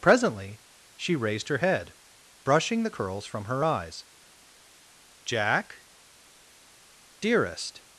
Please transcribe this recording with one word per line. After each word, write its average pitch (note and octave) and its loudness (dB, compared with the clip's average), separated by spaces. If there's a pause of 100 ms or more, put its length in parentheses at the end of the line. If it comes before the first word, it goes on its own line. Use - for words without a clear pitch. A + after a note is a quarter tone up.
Presently C3 2 (340)
she - -2
raised G#2+ -2
her C#3 -2
head, C#3+ -2 (480)
brushing D#3+ 4
the A3+ -4
curls G2+ -6
from G#2 -8
her C3 -2
eyes. G2+ -2 (1200)
"Jack?" A#2 -2 (1300)
"Dearest?" E3 -2 (180)